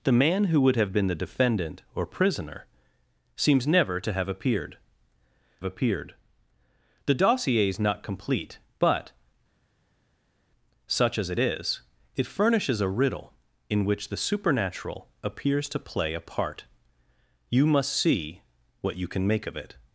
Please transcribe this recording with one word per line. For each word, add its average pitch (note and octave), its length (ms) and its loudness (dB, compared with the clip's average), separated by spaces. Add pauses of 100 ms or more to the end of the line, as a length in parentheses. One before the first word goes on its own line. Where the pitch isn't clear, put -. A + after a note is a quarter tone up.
The C#3 80 2
man D#3+ 340 4
who D#3+ 160 4
would C3 160 4
have G#2 140 2
been G2 160 2
the F2+ 160 0
defendant G2 600 0 (100)
or F2+ 140 -2
prisoner D3 580 -2 (720)
seems C3+ 320 4
never C3 320 2
to G2 140 -4
have F2+ 140 0
appeared G2 500 -2 (880)
appeared. F#2+ 520 -2 (920)
The C#3 100 2
dossier C3 540 2
is F#2 100 -4
not G#2 240 0
complete, G2 560 -4 (180)
but, D3 360 0 (1700)
such - 320 0
as F#2 100 -2
it F2+ 120 -2
is, F#2+ 420 -4 (320)
it B2+ 120 -2
furnishes G3+ 540 0
a G2 80 2
riddle G2 460 -2 (340)
in G#2 160 2
which G2+ 260 0
the G2 60 -4
supernatural G#2+ 920 -2 (160)
appears C#3 460 -2
to C#3 100 -4
play D#2+ 340 -4
a E2 60 -4
part. - 460 -6 (840)
You C3 160 4
must D3 260 2
see F2+ 500 -2 (380)
what - 160 -2
you F2+ 120 -4
can F#2+ 180 -2
make G#2+ 220 0
of - 80 -10
it. C#2+ 200 -12 (200)